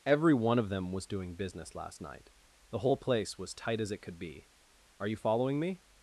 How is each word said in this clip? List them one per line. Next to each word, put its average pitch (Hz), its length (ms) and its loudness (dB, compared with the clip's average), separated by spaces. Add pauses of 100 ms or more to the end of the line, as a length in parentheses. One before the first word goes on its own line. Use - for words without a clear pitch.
Every 147 280 6
one 117 240 6
of 110 120 2
them 92 220 0
was 95 140 -4
doing 92 300 -6
business 90 400 -8
last 82 260 -10
night. 71 300 -14 (400)
The 110 80 -4
whole 135 180 2
place 110 400 -2
was 92 160 -10
tight 113 300 -4
as 104 100 -2
it 101 100 -6
could 87 180 -12
be. 82 280 -12 (540)
Are 101 80 -2
you 110 80 -2
following 127 420 2
me?" 180 240 -4 (200)